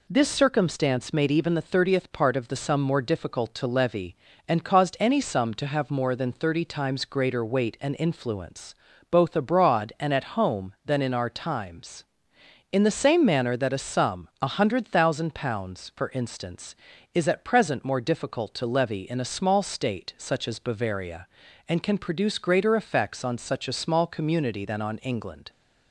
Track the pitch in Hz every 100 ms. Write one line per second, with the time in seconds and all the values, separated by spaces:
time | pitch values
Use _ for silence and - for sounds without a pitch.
0 | _ 202 294 - 269 240 180 - 143 127
1 | - 156 143 151 165 165 - 185 180 185
2 | - - 139 131 120 135 - 143 139 139
3 | 120 160 147 - 113 - 127 127 127 110
4 | 90 - _ - - 165 - 190 185 -
5 | 220 285 - 135 117 110 143 151 143 139
6 | 127 123 127 - 160 160 170 151 135 131
7 | - 139 131 123 113 131 117 - 139 139
8 | 165 - 123 101 85 - - - _ -
9 | _ 175 170 165 123 175 175 113 107 -
10 | 147 139 - 226 202 104 95 _ - 143
11 | 135 123 120 - 170 135 95 82 - -
12 | _ _ _ _ - _ _ 196 208 -
13 | 269 349 262 143 123 123 131 135 - -
14 | 135 92 82 _ 135 - 208 247 - 180
15 | 165 147 165 - 139 107 92 92 - -
16 | 135 131 120 - 92 90 - - - -
17 | _ 175 160 - - 247 170 131 135 131
18 | 113 165 - - 107 - 120 131 120 101
19 | 92 123 123 - 190 202 190 - 127 92
20 | - - - 135 - 113 123 110 117 101
21 | 90 82 90 _ - - - 170 - 202
22 | - 165 208 - - 185 214 220 - 139
23 | 104 - 127 120 - 135 - 120 - 165
24 | 170 - 156 165 135 101 101 107 107 110
25 | 131 117 104 76 - _ _ _ _